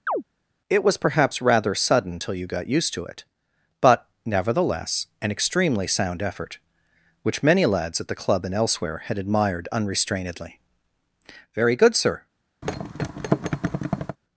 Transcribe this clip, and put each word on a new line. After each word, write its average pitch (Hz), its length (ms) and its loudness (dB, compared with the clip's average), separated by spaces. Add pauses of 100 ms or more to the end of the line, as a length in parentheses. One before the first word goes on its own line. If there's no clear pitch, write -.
(680)
It 196 140 2
was 196 140 2
perhaps 143 440 2
rather 113 320 4
sudden 92 460 0
till 101 160 -6
you 92 120 -4
got 90 220 -6
used 156 260 -2
to 85 100 -6
it, - 200 -14 (560)
but, 123 260 6 (180)
nevertheless, 107 840 -2 (120)
an 107 120 -2
extremely 117 560 0
sound 90 340 -2
effort, - 380 -6 (640)
which - 180 -2
many 170 240 6
lads 87 340 0
at - 80 -8
the 104 80 -4
club 98 300 0
and 92 80 -4
elsewhere 90 440 -2
had - 200 -6
admired 98 540 0
unrestrainedly. 92 880 -4 (960)
"Very 120 220 4
good, 226 200 6
sir." - 260 0 (2250)